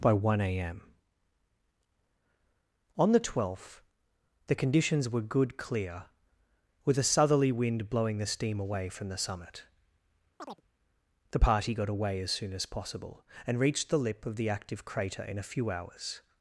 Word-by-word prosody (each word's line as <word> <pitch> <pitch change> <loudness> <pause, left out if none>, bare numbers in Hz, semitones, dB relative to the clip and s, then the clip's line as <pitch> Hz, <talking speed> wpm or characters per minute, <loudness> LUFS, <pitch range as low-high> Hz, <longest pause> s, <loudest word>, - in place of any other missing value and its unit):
By 115 - +7
one 105 0 +3
A 95 -1 0
M 85 -2 -6 2.2
on 175 +7 +6
the 235 - +9
twelfth 105 - -4 0.6
the - - +3
conditions 150 0 +3
were 120 0 -1
good 130 +3 +1
clear, 95 -6 -5 0.8
with 140 -1 +3
a 140 - +3
southerly 145 0 +6
wind 115 -3 -1
blowing 110 -1 0
the 105 - -2
steam 110 0 -2
away 100 -2 -4
from 100 +1 -9
the 95 - -8
summit. 90 -3 -5 1.7
The - - -1
party 110 +1 +4
got 105 -2 -2
away 100 -2 -2
as 95 - -3
soon 105 0 -1
as 95 -1 -3
possible - - -10 0.2
and 120 0 0
reached 140 +4 +3
the 165 -2 +3
lip 110 -5 -3
of 115 -3 -5
the 110 0 -1
active 100 0 -5
crater 95 -1 -5
in 100 0 -7
a 100 - -9
few 120 -5 -2
hours. 85 -1 -7
110 Hz, 155 wpm, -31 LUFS, 100-125 Hz, 2.2 s, the